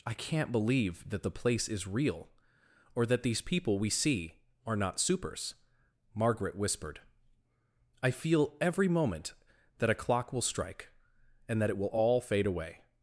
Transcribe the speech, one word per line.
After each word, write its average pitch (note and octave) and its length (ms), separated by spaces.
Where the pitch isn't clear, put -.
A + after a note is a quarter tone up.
"I A#2 80
can't - 380
believe A2 580
that G2+ 140
the F#2+ 80
place - 380
is F#2+ 180
real, G2 420
or A#2+ 100
that A#2+ 180
these A#2 180
people A#2 380
we G#2+ 100
see G2+ 540
are A2+ 100
not G2 240
supers," - 560
Margaret G#2+ 420
whispered. F#2+ 460
"I C3 100
feel D#3+ 480
every F3+ 280
moment D3 460
that A2+ 120
a A2 60
clock - 380
will G2+ 80
strike - 480
and A2 140
that G#2+ 80
it G2+ 80
will G2 100
all A2+ 360
fade G2+ 260
away." E2+ 360